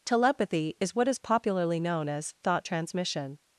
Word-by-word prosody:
Telepathy 215 - +2
is 195 -2 -1
what 245 +1 +3
is 265 -2 +2
popularly 195 -7 +1
known 165 -3 -1
as 145 +1 -4
"thought 180 -2 +1
transmission." 165 -5 -3
175 Hz, 150 wpm, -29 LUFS, 160-225 Hz, -, what